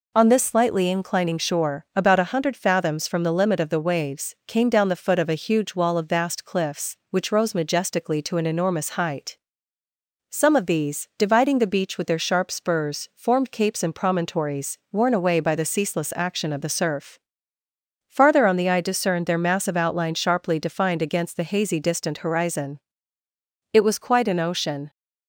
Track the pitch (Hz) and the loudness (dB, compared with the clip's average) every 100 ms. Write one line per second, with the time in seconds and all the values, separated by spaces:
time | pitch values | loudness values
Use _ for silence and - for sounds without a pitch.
0 | _ 226 226 262 - 226 240 190 180 185 | _ 4 6 6 4 2 2 2 0 -2
1 | 185 185 175 165 - 175 156 143 _ - | -2 0 0 -2 -2 0 0 -2 _ 0
2 | 190 185 180 262 277 247 202 185 170 151 | 4 4 2 -2 -2 -2 0 2 0 -4
3 | - 175 170 170 208 185 156 160 165 175 | -4 -2 0 2 2 0 0 -2 0 -2
4 | 143 139 - - - 226 240 214 196 180 | -4 -6 -12 -12 -4 0 2 4 2 0
5 | - 175 160 156 - 220 196 185 170 170 | 0 0 0 -4 0 0 0 -2 0 0
6 | 156 170 170 - - 185 156 143 - - | -2 -2 -2 -6 -6 -4 -4 -6 -12 -12
7 | _ 190 - 214 220 180 160 175 185 165 | _ -4 0 0 0 -2 0 0 0 -6
8 | - 151 - 175 160 160 185 170 - - | -2 -4 -2 -2 0 0 0 -2 -4 -4
9 | 170 139 - - _ _ _ _ _ _ | -4 -6 -12 -16 _ _ _ _ _ _
10 | _ _ _ - 294 294 180 165 147 147 | _ _ _ 0 4 4 2 0 -2 -6
11 | - _ 202 220 277 269 214 196 190 - | -12 _ 2 4 4 2 2 0 -2 -4
12 | 170 165 - 180 185 - - 165 151 147 | -2 -2 0 -2 -2 -6 -2 -2 -2 -6
13 | - _ - 254 262 - 214 - 170 - | -12 _ 0 0 0 0 -2 0 -6 -2
14 | 190 180 170 175 147 143 139 - _ 202 | 0 0 -2 -2 -2 -4 -6 -10 _ 0
15 | 254 220 180 170 160 156 156 - 202 175 | 2 2 2 2 0 0 -2 -2 -2 -4
16 | 151 - 180 - 156 143 151 - 170 143 | -6 -6 -6 -4 -4 -4 -4 -2 -2 -2
17 | - - _ _ _ _ _ _ _ _ | -8 -20 _ _ _ _ _ _ _ _
18 | _ - 285 302 214 180 180 180 175 185 | _ 4 6 8 4 4 2 0 0 -2
19 | 190 175 170 170 175 190 196 175 165 170 | 0 0 0 0 0 0 0 0 -2 -2
20 | 165 165 180 175 - 160 160 - 190 165 | -2 -2 0 0 0 -2 -2 -2 -2 0
21 | 160 175 170 - 165 202 208 165 170 170 | -2 -2 -4 -6 -4 -2 -2 0 -2 -2
22 | 165 151 165 165 175 160 139 147 _ _ | -6 -4 -2 -2 -2 -4 -6 -10 _ _
23 | _ _ _ _ _ _ _ 220 208 208 | _ _ _ _ _ _ _ 4 4 -2
24 | - 247 220 175 165 175 170 143 147 _ | 0 0 2 0 -2 -2 -4 -6 -10 _
25 | _ _ | _ _